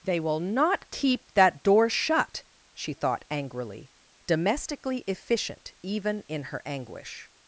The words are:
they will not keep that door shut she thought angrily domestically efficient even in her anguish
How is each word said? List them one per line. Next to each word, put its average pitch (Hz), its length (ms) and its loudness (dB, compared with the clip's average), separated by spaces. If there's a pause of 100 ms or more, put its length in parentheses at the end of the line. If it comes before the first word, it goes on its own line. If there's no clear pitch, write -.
they 180 160 0
will 156 200 0
not 247 520 0
keep - 420 0
that 185 300 6
door 220 260 6
shut - 540 -2 (300)
she - 200 -8
thought 131 360 -2
angrily 123 640 -8 (320)
domestically 247 840 -2
efficient - 720 -4
even 208 480 -4
in 147 160 -6
her - 200 -8
anguish 117 680 -10 (160)